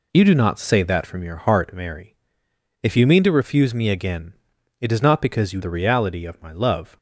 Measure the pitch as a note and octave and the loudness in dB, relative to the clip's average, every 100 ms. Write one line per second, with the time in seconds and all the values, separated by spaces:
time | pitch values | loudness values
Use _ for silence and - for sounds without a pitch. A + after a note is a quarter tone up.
0 | _ E3+ G3+ D#3 G#2+ - - G#2+ F2+ F2+ | _ 4 6 4 2 -2 0 0 2 -2
1 | - F2+ E2+ E2 - G#2 E2+ F2+ F2 E2 | -4 -10 -10 -6 0 0 0 -10 -12 -12
2 | F#2 _ _ _ _ _ _ _ A#2 A#2+ | -18 _ _ _ _ _ _ _ -2 2
3 | B2 F3+ F#3+ D3+ - C#3+ C3+ A#2 A2 F#2+ | 4 4 4 0 0 0 0 0 -2 -2
4 | F#2+ E2+ E2 _ _ _ _ _ A#2+ A2+ | -4 -6 -10 _ _ _ _ _ -4 2
5 | C#3+ D3+ C3 - G2 F#2+ F2 E2+ G2 B2 | 2 2 0 -2 -4 -4 -6 -2 0 0
6 | G2+ E2+ E2+ - E2 D#2+ B2 E2 - _ | -2 -6 -12 -14 -18 -4 -2 -2 -8 _